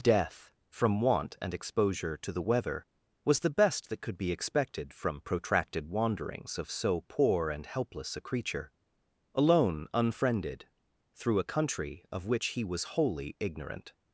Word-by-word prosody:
Death, - - +3 0.2
from 110 -3 +2
want 125 0 +3
and - - -4
exposure 90 -7 0
to 100 - -6
the 90 -1 -3
weather, 115 +6 0 0.4
was 145 -2 +6
the 170 - +2
best 200 +5 +4
that 110 - -5
could - - -6
be 90 -1 -1
expected 85 - -1
from 70 - -3
protracted 80 +3 0
wanderings 110 0 -2
of - - -5
so - - 0
poor 80 -3 +3
and 75 -1 -6
helpless - - -5
a - - -7
creature, 120 -3 -3 0.6
alone 135 - +5
unfriended, 115 -1 +1 0.5
through 115 -4 +1
a 95 - +2
country 90 - -2
of 95 0 -6
which 115 -1 +2
he 120 - -2
was 90 -3 -4
wholly 95 - 0
ignorant. - - -6
110 Hz, 155 wpm, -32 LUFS, 85-125 Hz, 0.6 s, was